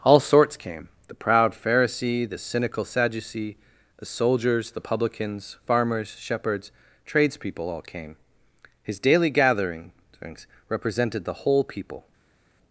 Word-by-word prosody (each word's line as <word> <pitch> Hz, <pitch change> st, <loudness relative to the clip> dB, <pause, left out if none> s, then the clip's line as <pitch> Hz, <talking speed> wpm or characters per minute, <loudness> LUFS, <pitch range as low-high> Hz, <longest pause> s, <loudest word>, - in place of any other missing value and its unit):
All 145 Hz, +2 st, +9 dB
sorts 150 Hz, +2 st, +5 dB
came, 80 Hz, -4 st, -12 dB, 0.2 s
the -, -, -13 dB
proud 115 Hz, -1 st, +4 dB
Pharisee, 120 Hz, +1 st, 0 dB
the -, -, -9 dB
cynical 120 Hz, -3 st, -3 dB
Sadducee, 110 Hz, -3 st, -3 dB, 0.4 s
the -, -, -15 dB
soldiers, 120 Hz, -1 st, 0 dB
the -, -, -8 dB
publicans, 110 Hz, -3 st, -5 dB
farmers, 115 Hz, -3 st, 0 dB
shepherds, 110 Hz, -, -5 dB, 0.3 s
tradespeople 145 Hz, -, -1 dB
all 85 Hz, -3 st, -7 dB
came. 80 Hz, -3 st, -13 dB, 0.7 s
His 105 Hz, -2 st, -8 dB
daily 165 Hz, +7 st, +4 dB
gatherings 95 Hz, -, -1 dB, 0.2 s
represented 115 Hz, -5 st, -2 dB
the -, -, -8 dB
whole 140 Hz, 0 st, +3 dB
people. -, -, -12 dB
115 Hz, 120 wpm, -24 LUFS, 105-125 Hz, 0.7 s, All